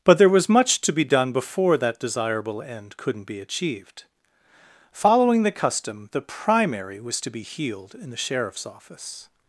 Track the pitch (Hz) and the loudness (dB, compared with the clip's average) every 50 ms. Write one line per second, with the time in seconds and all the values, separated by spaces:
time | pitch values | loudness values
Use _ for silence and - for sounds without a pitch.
0 | _ - 175 160 202 185 190 190 175 - 214 247 254 - - - - - 151 156 | _ 6 8 8 8 6 6 4 4 6 4 4 4 4 0 0 0 -2 0 0
1 | 151 123 139 131 131 127 123 131 - - - 196 190 180 165 131 123 117 113 _ | 2 2 2 2 2 0 -2 -4 -4 -4 -4 0 2 2 2 2 2 -2 -2 _
2 | - 117 107 120 113 113 110 110 107 110 104 107 - - 120 110 101 101 - - | -8 -6 -4 -4 -2 -2 -4 -4 -4 -6 -8 -8 -10 -12 -14 -14 -16 -18 -18 -6
3 | - 139 117 107 98 - 107 98 98 - - - 180 165 120 98 95 - _ - | -6 -6 -6 -6 -10 -12 -12 -12 -10 -10 -8 -4 -4 -4 -6 -6 -12 -20 _ -20
4 | - _ _ _ _ _ _ _ _ _ _ _ _ _ _ _ _ _ _ - | -20 _ _ _ _ _ _ _ _ _ _ _ _ _ _ _ _ _ _ 2
5 | - 208 226 254 247 247 233 226 214 208 - - - 127 - - - - 107 107 | 4 4 6 6 4 4 4 2 2 0 -2 0 -2 -2 -2 -2 -8 -8 -12 -12
6 | 104 104 - 139 - - - - - - 220 226 220 175 120 101 95 95 98 101 | -16 -8 -8 -8 -8 -8 -16 -4 0 2 2 2 2 0 -2 -6 -8 -10 -12 -12
7 | 117 120 117 - - 123 110 117 101 - - - 151 127 104 95 95 - - 247 | -10 -8 -8 -6 -8 -8 -10 -10 -12 -12 -10 -6 -6 -6 -6 -8 -12 -18 -18 -16
8 | 214 131 117 - - - 139 127 120 98 - - - 107 101 - - - - - | -14 -12 -10 -8 -6 -4 -2 -2 -4 -4 -6 -10 -14 -14 -16 -18 -20 -20 -20 -16
9 | - - - - - _ _ _ _ | -16 -16 -16 -18 -20 _ _ _ _